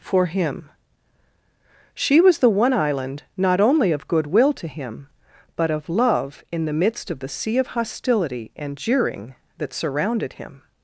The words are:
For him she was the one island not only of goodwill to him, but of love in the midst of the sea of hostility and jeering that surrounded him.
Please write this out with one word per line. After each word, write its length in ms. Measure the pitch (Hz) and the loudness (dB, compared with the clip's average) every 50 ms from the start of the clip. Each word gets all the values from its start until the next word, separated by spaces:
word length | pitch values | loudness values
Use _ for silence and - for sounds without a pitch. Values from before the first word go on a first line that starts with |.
For 240 | _ - - 185 180 | _ 0 2 2 2
him 440 | 160 160 190 175 151 135 - 143 - _ _ _ _ _ _ _ _ _ _ _ _ _ _ _ _ _ _ _ _ _ _ _ _ _ | 2 0 -2 -2 -2 -4 -8 -14 -18 _ _ _ _ _ _ _ _ _ _ _ _ _ _ _ _ _ _ _ _ _ _ _ _ _
she 260 | - - - 269 320 | -8 -2 4 4 6
was 200 | 359 381 339 - | 6 6 6 6
the 100 | 262 233 | 4 4
one 240 | 196 196 226 269 262 | 4 4 2 2 2
island 500 | 202 156 147 143 135 131 135 135 147 - _ _ | 2 2 0 0 -2 -4 -6 -6 -8 -12 _ _
not 240 | - 190 185 185 180 | 0 2 2 4 4
only 300 | 202 240 294 320 240 180 | 4 4 4 4 2 2
of 160 | 156 143 - | 0 -2 -2
goodwill 460 | - 170 160 147 147 160 214 262 294 277 | 0 0 0 0 2 2 4 4 4 2
to 140 | - - | -2 -8
him, 400 | 156 - 156 139 120 110 139 139 _ _ _ _ _ _ - _ _ _ | -10 -8 -8 -8 -8 -10 -12 -14 _ _ _ _ _ _ -20 _ _ _
but 140 | - 165 156 | -2 0 0
of 180 | 156 151 - | 0 -4 -4
love 560 | - 165 208 247 247 170 123 135 139 - - - _ | -4 0 2 2 2 2 0 -2 -4 -10 -16 -12 _
in 140 | - 165 160 | -4 -4 -2
the 80 | 156 151 | -2 0
midst 380 | 156 175 220 226 - - - | 2 0 0 0 -4 -10 -10
of 80 | 160 131 | -8 -8
the 80 | 135 139 | -8 -10
sea 280 | - - - 214 220 | -8 -6 -4 -2 0
of 100 | 254 254 | 0 -2
hostility 840 | - - 240 226 - - - - 254 240 214 175 135 123 123 113 - _ | 0 -4 -4 -4 -4 -8 -6 0 0 2 2 0 -2 -4 -8 -8 -12 _
and 200 | - 147 143 143 | -8 -8 -8 -8
jeering 600 | - - 220 254 277 185 123 - - 104 127 127 _ _ _ _ | -6 -2 0 0 2 0 0 -2 -6 -12 -14 -16 _ _ _ _
that 160 | - 156 - - | -8 -8 -8 -6
surrounded 600 | - - 143 131 147 165 214 240 220 156 127 - | -6 -4 -2 -2 0 0 0 0 -2 -4 -6 -8
him. 280 | - - 120 131 139 _ _ _ _ | -12 -14 -14 -14 -20 _ _ _ _